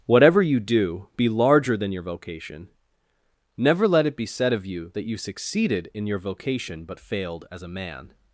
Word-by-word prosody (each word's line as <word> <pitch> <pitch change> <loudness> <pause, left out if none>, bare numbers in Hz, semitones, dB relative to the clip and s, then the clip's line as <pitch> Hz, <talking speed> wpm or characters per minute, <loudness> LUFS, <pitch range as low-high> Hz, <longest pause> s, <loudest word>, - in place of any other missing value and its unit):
Whatever 145 - +8
you 145 -9 +2
do, 100 -4 -1
be 120 -1 +2
larger 125 +2 +4
than 100 -1 -4
your 95 -2 -6
vocation; 85 -2 -11 0.9
never 170 +10 +4
let 160 -5 +4
it 145 -1 -5
be 115 - -4
said 125 +4 -1
of 110 -5 -2
you 85 -3 -9
that 105 - -7
you 115 0 -5
succeeded 100 - -3
in 105 -1 -6
your 105 -1 -2
vocation, 100 - -6
but - - -13
failed 85 -4 -7
as 90 0 -13
a 90 - -13
man. 85 -7 -11
105 Hz, 185 wpm, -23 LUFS, 90-130 Hz, 0.9 s, Whatever